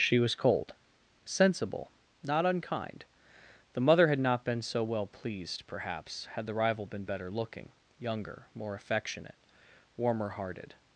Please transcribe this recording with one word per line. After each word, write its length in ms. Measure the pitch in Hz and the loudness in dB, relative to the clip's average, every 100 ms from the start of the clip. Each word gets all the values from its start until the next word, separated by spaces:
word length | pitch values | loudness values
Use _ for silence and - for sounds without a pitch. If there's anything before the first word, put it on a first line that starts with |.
She 160 | - 123 | 4 4
was 160 | 120 | 4
cold, 400 | - 131 85 - - _ _ _ _ | 4 4 2 -2 -14 _ _ _ _
sensible, 640 | - - 190 175 98 - - _ _ _ | -10 4 4 4 -4 -6 -10 _ _ _
not 200 | 139 151 | -2 2
unkind. 600 | 180 185 - 139 - - - _ - - - - _ | 2 0 -2 -6 -6 -12 -20 _ -20 -20 -20 -20 _
The 80 | - | 2
mother 260 | 131 170 165 | 6 8 8
had 100 | 139 | 6
not 260 | 131 123 | 4 2
been 200 | - 117 | 0 -2
so 200 | 110 117 | -2 -2
well 220 | 113 110 | 0 0
pleased, 640 | 101 - 120 101 82 - - | -2 -6 -6 -6 -8 -10 -10
perhaps, 600 | 98 95 82 - - - | -8 -6 -8 -8 -14 -8
had 140 | - 110 | -8 -4
the 80 | |
rival 320 | 110 113 110 101 | 2 2 0 -4
been 180 | 101 | -6
better 240 | 98 95 92 | -6 -6 -4
looking, 400 | 107 113 - - _ _ _ | -4 -6 -8 -16 _ _ _
younger, 480 | 120 110 101 - - | -6 -4 -6 -12 -16
more 220 | 113 107 | -10 -8
affectionate, 580 | 101 - 107 - - - - _ _ - - _ - | -8 -2 -2 -2 -10 -12 -18 _ _ -20 -20 _ -2
warmer 320 | 120 113 104 | 0 0 -2
hearted. 460 | 104 95 85 - - _ | -4 -6 -8 -14 -18 _